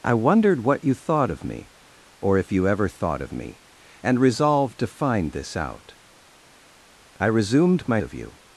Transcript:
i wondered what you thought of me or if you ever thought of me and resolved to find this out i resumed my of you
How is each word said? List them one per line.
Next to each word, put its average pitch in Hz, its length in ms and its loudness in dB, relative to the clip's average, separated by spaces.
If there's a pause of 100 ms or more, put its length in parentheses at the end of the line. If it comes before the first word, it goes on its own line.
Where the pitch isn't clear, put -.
i 123 100 2
wondered 160 500 4
what 135 200 0
you 135 100 2
thought 147 360 0
of 80 140 -8
me - 280 -10 (480)
or 98 180 2
if 92 140 -2
you 95 160 2
ever 101 200 0
thought 80 340 -4
of 64 120 -10
me 60 300 -12 (400)
and 123 180 0
resolved 135 600 2
to 127 80 -2
find 110 440 -2
this - 240 -10
out 65 400 -10 (1200)
i 98 60 0
resumed 117 640 2
my 113 120 2
of 69 140 -8
you 57 240 -14 (180)